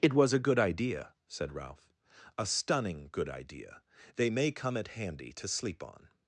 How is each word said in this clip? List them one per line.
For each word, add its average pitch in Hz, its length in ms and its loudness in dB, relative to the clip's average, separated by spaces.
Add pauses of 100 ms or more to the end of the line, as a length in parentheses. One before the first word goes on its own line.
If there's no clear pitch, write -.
"It 147 120 6
was 135 200 8
a 135 60 4
good 127 180 4
idea," 95 560 0 (140)
said - 240 -6
Ralph. 69 400 -12 (460)
"A 110 80 -2
stunning 95 640 -2
good 76 180 -2
idea. 65 540 -12 (320)
They 120 140 2
may 135 220 2
come 127 260 -4
at 107 120 -4
handy 78 420 -8
to - 160 -10
sleep - 360 -4
on." 60 260 -16 (200)